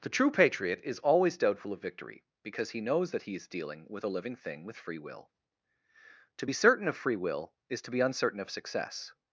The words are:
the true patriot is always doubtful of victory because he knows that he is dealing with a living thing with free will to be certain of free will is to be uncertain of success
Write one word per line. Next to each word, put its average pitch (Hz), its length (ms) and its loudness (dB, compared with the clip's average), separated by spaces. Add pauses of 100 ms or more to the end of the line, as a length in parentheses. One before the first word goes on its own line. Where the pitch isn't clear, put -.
the - 80 -8
true 269 220 4
patriot 101 520 4
is 127 160 -4
always 170 380 4
doubtful 104 340 2
of 92 80 -6
victory 65 440 -10 (180)
because 107 300 -6
he 117 100 -4
knows 151 300 0
that - 120 -2
he 101 120 -6
is 87 120 -8
dealing 78 400 -6
with 104 160 -8
a 107 40 -2
living 98 280 -4
thing 80 300 -10
with 110 100 -10
free 82 220 -8
will 69 320 -12 (1080)
to 120 100 -4
be 135 80 -2
certain 208 340 6
of 143 80 0
free 120 220 0
will 82 360 -2 (160)
is 123 120 -6
to 120 100 -12
be 123 80 0
uncertain 123 400 2
of 95 100 -6
success - 640 -6 (200)